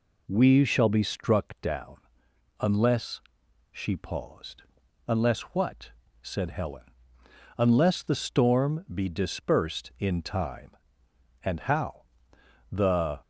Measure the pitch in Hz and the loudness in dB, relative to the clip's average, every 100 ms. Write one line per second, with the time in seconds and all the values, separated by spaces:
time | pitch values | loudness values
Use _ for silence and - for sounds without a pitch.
0 | _ _ - 98 131 135 139 - 113 107 | _ _ -4 4 6 6 4 2 4 2
1 | 101 - - 107 - - 82 71 58 71 | 0 -4 2 2 0 -8 -6 -6 -8 -20
2 | _ _ _ _ _ _ 107 101 120 120 | _ _ _ _ _ _ 0 2 2 2
3 | - - _ _ _ _ _ - - 92 | -4 -14 _ _ _ _ _ -10 -6 -6
4 | - 80 62 - - - _ _ _ _ | -4 -6 -8 -18 -20 -20 _ _ _ _
5 | - 113 120 113 - 180 180 - - - | -4 0 2 0 -4 -4 -4 -6 -20 -20
6 | _ _ - - 90 - 80 67 - _ | _ _ -10 -6 -6 -6 -8 -8 -18 _
7 | _ _ - - - - 120 120 175 - | _ _ -20 -20 -18 0 4 6 4 0
8 | - 143 - - 123 123 139 156 - 90 | -4 -4 0 2 4 2 0 -4 -6 -4
9 | 95 85 92 - - 147 85 - - - | -4 -2 -4 -4 0 0 0 -8 -14 -4
10 | 98 87 - 98 76 60 71 _ _ _ | -2 -2 -4 -4 -4 -8 -20 _ _ _
11 | _ _ _ _ 95 85 - 151 131 - | _ _ _ _ -6 -4 -2 -2 -2 -10
12 | _ _ _ _ _ _ _ 92 98 90 | _ _ _ _ _ _ _ 0 2 2
13 | 80 71 | 0 -4